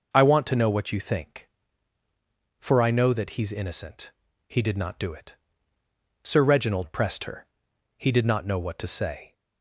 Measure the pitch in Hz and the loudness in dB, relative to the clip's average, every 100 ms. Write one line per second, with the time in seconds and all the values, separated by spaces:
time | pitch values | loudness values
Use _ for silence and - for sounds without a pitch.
0 | _ 135 139 151 - 123 113 104 - 101 | _ 4 6 4 2 0 2 0 -2 -6
1 | - 95 76 - _ _ _ _ _ _ | -4 -6 -6 -20 _ _ _ _ _ _
2 | _ _ _ _ _ _ - 131 117 120 | _ _ _ _ _ _ 2 4 4 4
3 | 127 113 101 - 104 104 95 - 80 - | 2 2 -4 -4 -6 -4 -4 -4 -6 -14
4 | - _ _ _ _ 127 110 98 87 - | -20 _ _ _ _ -2 -2 -2 -6 -6
5 | 92 76 - _ _ _ _ _ _ _ | -8 -8 -18 _ _ _ _ _ _ _
6 | _ _ - 151 139 143 113 95 85 - | _ _ 2 4 4 4 2 -2 -4 -4
7 | 104 - - - _ _ _ _ _ _ | -2 -2 -10 -14 _ _ _ _ _ _
8 | 139 120 113 107 92 95 87 - 90 - | 0 2 2 -2 -2 -4 -4 -6 -4 -2
9 | 87 73 - _ _ _ | -4 -6 -18 _ _ _